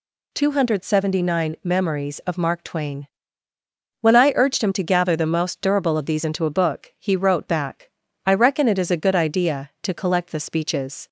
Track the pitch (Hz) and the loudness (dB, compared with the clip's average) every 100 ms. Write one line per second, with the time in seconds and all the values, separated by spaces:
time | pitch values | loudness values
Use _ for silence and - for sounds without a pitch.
0 | _ _ _ - 294 277 247 202 - 196 | _ _ _ -2 0 2 0 0 2 0
1 | 196 185 180 170 160 - 175 180 180 147 | 2 0 0 0 -2 -4 -2 0 0 -2
2 | 143 - - 175 165 170 - 165 147 139 | -4 -6 -6 -2 -2 -2 -6 -6 -4 -6
3 | 143 _ _ _ _ _ _ _ _ _ | -12 _ _ _ _ _ _ _ _ _
4 | 220 233 277 - 269 - 208 196 170 180 | 4 6 4 2 0 0 -2 -2 0 2
5 | 180 160 160 170 175 - 190 202 165 156 | 2 0 2 0 -2 -2 0 0 0 -2
6 | 147 156 156 156 160 151 175 135 - _ | -2 -2 -2 -2 -2 2 0 -2 -12 _
7 | - 190 190 180 - 165 139 - - _ | -2 0 2 0 0 -2 -2 -10 -20 _
8 | _ _ - 196 247 277 254 190 175 170 | _ _ 0 4 2 4 0 2 0 0
9 | 190 185 160 185 175 139 143 _ - 175 | 0 0 0 0 -2 -2 -8 _ -8 -4
10 | 185 180 - 156 - 160 156 147 135 - | -2 -2 -2 -8 -4 -4 -2 -4 -6 -10
11 | - | -16